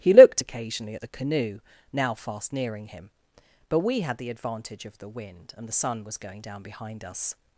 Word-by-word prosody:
He 185 +1 +4
looked 260 - +13
occasionally 115 -4 -7
at - - -11
the 115 - -12
canoe, 125 -5 -4 0.3
now 135 -4 -1
fast 110 +1 -9
nearing 110 -6 -6
him; 95 -1 -18 0.6
but 160 - +3
we 235 +7 0
had 170 - -5
the 125 -1 -9
advantage 115 -1 -9
of 110 +1 -17
the 100 - -16
wind, 100 -7 -15
and 115 +1 -14
the 110 - 0
sun 120 -4 -3
was 105 0 -9
going 105 0 -15
down 100 -2 -14
behind 110 +1 -13
us. - - -6
110 Hz, 205 wpm, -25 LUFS, 105-125 Hz, 0.6 s, looked